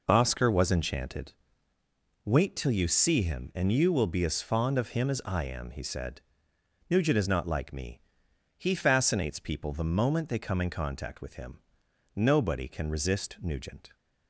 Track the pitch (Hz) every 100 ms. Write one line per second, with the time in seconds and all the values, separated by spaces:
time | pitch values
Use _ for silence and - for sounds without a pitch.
0 | - 107 123 - 123 95 90 90 - 67
1 | 65 73 69 _ _ _ _ _ _ _
2 | _ _ - 127 196 - 143 104 85 -
3 | - 156 85 67 62 90 92 120 180 156
4 | 101 87 85 - - 113 123 135 113 120
5 | 135 131 - 92 69 64 62 65 78 -
6 | 64 65 _ _ _ _ _ _ _ 180
7 | 156 110 92 92 85 73 64 67 62 58
8 | _ _ _ _ _ _ 180 185 143 131
9 | - 107 76 - - 76 76 73 80 90
10 | 123 160 156 117 - 92 87 90 73 67
11 | - - - - 62 - _ _ _ _
12 | _ - 117 151 98 65 64 - 78 78
13 | 78 101 - - 87 69 - - - _
14 | _ _